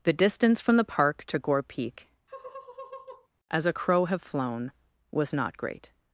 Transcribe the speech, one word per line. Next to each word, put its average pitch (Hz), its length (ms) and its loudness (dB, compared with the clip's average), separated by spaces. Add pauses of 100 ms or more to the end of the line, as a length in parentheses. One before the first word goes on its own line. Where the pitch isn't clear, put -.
The 165 100 2
distance 220 460 4
from 233 180 4
the 226 60 4
Park - 420 0
to - 120 -4
Gore 139 240 0
Peak, - 480 -10 (1400)
as 165 140 -2
a 170 80 2
crow 180 320 2
have 175 160 -4
flown, 123 520 -4 (380)
was 151 220 -2
not 127 240 -2
great. - 340 -8 (220)